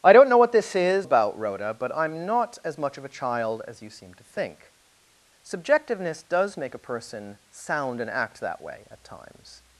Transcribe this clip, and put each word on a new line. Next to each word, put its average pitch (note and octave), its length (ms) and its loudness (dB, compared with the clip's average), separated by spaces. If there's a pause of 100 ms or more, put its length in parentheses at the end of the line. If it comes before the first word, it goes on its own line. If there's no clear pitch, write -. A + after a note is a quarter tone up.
"I F#3+ 100 10
don't C4 160 10
know B3 80 6
what A#3+ 140 6
this A3 240 0
is F#3 320 2
about, B2 360 2
Rhoda, G#2 360 -6
but B2 220 -8
I'm D#3+ 300 -4
not A3+ 380 -4
as D#3 140 -8
much D3 200 -6
of C3+ 80 -16
a C3 40 -14
child A2+ 580 -6
as A#2+ 140 -18
you G#2+ 80 -18
seem F#2 260 -20
to - 80 -20
think. G2+ 500 -12 (680)
Subjectiveness F#3 840 -4
does F#3+ 300 -2
make C3+ 180 -10
a A#2+ 40 -16
person G#2 600 -12 (100)
sound C3+ 500 -6
and A2+ 100 -6
act A2+ 300 -6
that F2+ 220 -8
way - 300 -16
at - 120 -20
times. - 600 -20 (160)